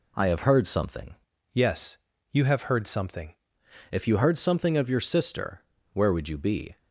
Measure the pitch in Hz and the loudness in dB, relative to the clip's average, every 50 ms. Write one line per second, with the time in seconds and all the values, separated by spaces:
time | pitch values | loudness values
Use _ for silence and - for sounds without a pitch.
0 | _ _ _ 107 98 92 87 - - 135 135 135 101 - - 87 73 - - - | _ _ _ 0 2 2 2 2 2 4 4 4 4 2 -2 -2 -4 -4 -8 -14
1 | - - - _ _ _ _ _ _ _ _ 123 123 110 82 - - - - _ | -14 -14 -20 _ _ _ _ _ _ _ _ 0 0 0 0 -2 -6 -6 -8 _
2 | _ _ _ _ _ _ - 143 139 135 147 127 - - 131 117 104 - - 107 | _ _ _ _ _ _ 0 2 2 2 2 0 0 0 -2 0 0 0 0 0
3 | 98 92 - 87 80 80 _ _ _ _ _ _ _ _ - - - _ - 123 | -2 -4 -6 -10 -12 -12 _ _ _ _ _ _ _ _ -20 -20 -14 _ -6 -2
4 | - 117 110 95 117 156 175 - - 180 175 165 - 170 160 151 135 120 127 123 | 2 2 2 4 4 2 2 2 2 0 0 0 0 0 0 0 0 0 -2 -2
5 | - - - 170 160 - - - - - - - _ _ _ _ _ _ _ 95 | -2 0 0 0 0 0 -8 -8 -10 -10 -12 -16 _ _ _ _ _ _ _ 2
6 | 104 104 90 85 73 78 78 71 76 101 107 85 - - - _ _ _ | 2 2 2 0 -2 -4 -8 -4 -2 -2 -2 -2 -6 -10 -16 _ _ _